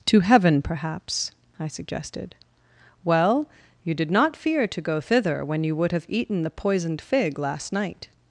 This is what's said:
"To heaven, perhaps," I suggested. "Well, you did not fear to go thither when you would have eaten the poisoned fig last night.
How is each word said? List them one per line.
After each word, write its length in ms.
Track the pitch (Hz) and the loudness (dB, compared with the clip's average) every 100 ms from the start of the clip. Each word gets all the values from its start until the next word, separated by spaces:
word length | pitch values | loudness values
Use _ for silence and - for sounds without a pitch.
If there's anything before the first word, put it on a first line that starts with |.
| - | 6
"To 120 | 214 | 4
heaven, 400 | 185 240 180 143 | 8 6 6 4
perhaps," 680 | - 156 160 160 - - - _ _ - | 0 -6 -6 -8 -8 -8 -8 _ _ -10
I 80 | 160 | -10
suggested. 680 | - 165 170 151 - 180 - _ _ _ _ - _ | -8 -8 -8 -8 -12 -12 -14 _ _ _ _ -20 _
"Well, 440 | 170 165 175 262 302 - _ _ | 0 2 4 2 -2 -12 _ _
you 100 | 165 | -6
did 180 | 156 156 | -4 2
not 240 | 190 311 | 2 2
fear 320 | 302 320 311 214 | 0 -2 0 -2
to 140 | - | -4
go 180 | 160 156 | -4 -4
thither 440 | - 240 190 139 | 0 0 2 -4
when 180 | 143 156 | -2 -2
you 120 | 160 | -2
would 160 | 156 170 | 0 0
have 140 | 170 - | -2 -2
eaten 360 | 214 - 196 | -4 -2 -2
the 60 | 160 | -4
poisoned 520 | - 202 196 165 156 | -4 -2 -2 -2 -6
fig 360 | - 269 175 143 | -2 0 0 -4
last 320 | 143 147 - | -6 -6 -6
night. 360 | 196 190 - - _ _ | -4 -6 -8 -20 _ _